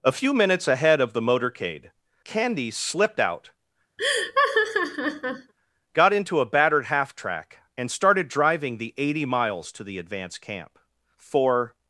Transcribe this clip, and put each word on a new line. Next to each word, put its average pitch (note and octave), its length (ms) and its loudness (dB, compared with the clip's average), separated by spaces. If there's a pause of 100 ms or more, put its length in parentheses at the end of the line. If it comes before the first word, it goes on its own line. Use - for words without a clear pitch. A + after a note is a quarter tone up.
A - 80 6
few C4+ 220 -2
minutes F#3+ 340 2
ahead D3+ 320 4
of A#2+ 140 0
the A#2 80 -2
motorcade, A#2 680 -2 (320)
Candy G#3 460 -4
slipped F#3 500 -2
out, F#2 300 -2 (2500)
got F#3 200 6
into F#3 280 0
a B2+ 40 2
battered D3 420 2
half C#3+ 280 -2
track F2 440 -8 (180)
and B2 120 -6
started F#3+ 380 2
driving D3 500 0
the A2+ 200 -8
eighty D3 280 -2
miles A#2 480 -2
to - 120 -14
the F#2+ 120 -8
advance F2+ 400 -8
camp. F#2+ 420 -12 (380)
For B2+ 560 0 (160)